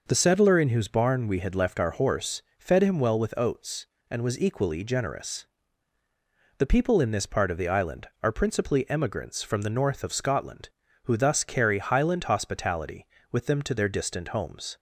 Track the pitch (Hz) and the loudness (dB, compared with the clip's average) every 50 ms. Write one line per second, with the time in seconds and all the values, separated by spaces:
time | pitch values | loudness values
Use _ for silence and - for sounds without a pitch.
0 | _ - 127 - - 175 180 190 214 202 185 170 156 131 117 117 101 - - 117 | _ 0 0 2 4 4 6 6 6 6 6 6 4 4 2 0 -2 0 0 2
1 | 117 127 131 127 120 104 98 90 98 98 87 95 92 90 - - 90 82 - - | 2 2 2 0 0 -2 -2 -2 -2 -2 0 0 0 0 0 -2 -2 -2 0 0
2 | 131 127 80 - - - - - _ _ _ _ - - 180 190 196 196 190 156 | 0 0 0 -2 -4 -8 -8 -10 _ _ _ _ 0 2 4 4 4 4 2 2
3 | 127 117 110 110 113 107 - - 120 110 - - - - - - - _ _ _ | 2 2 2 0 0 -2 -2 -2 -2 -2 -2 -4 -10 -12 -12 -12 -12 _ _ _
4 | _ _ - 117 120 123 120 - 185 196 - - 101 87 80 82 101 117 127 127 | _ _ -6 -4 -2 -4 -2 0 -2 -2 0 0 -2 -2 -2 -4 -4 -2 -2 -2
5 | 113 80 57 - - - - - - _ _ _ _ _ _ _ _ _ _ _ | -2 -4 -8 -8 -10 -10 -12 -12 -12 _ _ _ _ _ _ _ _ _ _ _
6 | _ _ _ _ _ _ _ _ _ _ _ _ 139 - - 240 240 - 233 185 | _ _ _ _ _ _ _ _ _ _ _ _ 2 4 4 4 6 4 4 4
7 | 135 110 110 101 - - - 110 101 92 87 82 92 85 92 101 92 80 67 64 | 4 2 0 -2 -4 -2 0 0 0 0 0 -2 -2 0 0 0 0 -2 -6 -10
8 | - - _ _ - 113 - - 196 214 - - 202 - 147 135 - - 143 156 | -16 -20 _ _ -4 -2 0 0 -2 0 0 -4 -2 0 0 0 0 0 -2 -2
9 | 160 - - - 62 58 - - - - 110 104 104 107 110 123 139 139 131 - | -2 -2 -4 -6 -10 -8 -10 -10 -6 -4 -4 -2 -2 -2 -2 0 0 0 -2 -4
10 | - 110 - - - 135 139 135 - - - - - - _ _ _ _ _ _ | -8 -6 -6 -4 -2 0 -2 -2 -2 -6 -16 -16 -20 -20 _ _ _ _ _ _
11 | _ - 117 110 135 143 151 - - - - 131 117 107 101 101 - - 123 135 | _ -2 0 2 2 2 2 0 -4 -2 0 2 2 2 2 0 0 0 2 2
12 | 147 165 180 175 - - 107 101 - - 98 - - 98 87 82 76 - - 90 | 2 2 -2 -2 0 0 0 0 0 -6 -8 -4 -4 -4 -2 -2 -6 -8 -10 -16
13 | - _ _ _ _ _ - 120 - - 147 143 143 - 135 107 104 101 98 95 | -18 _ _ _ _ _ -4 -2 0 0 -2 -2 0 -4 -2 0 0 0 0 -2
14 | - - - 92 87 - - 113 87 - - - - - - _ | -4 -4 -6 -8 -8 -4 -6 -6 -6 -6 -10 -12 -14 -14 -12 _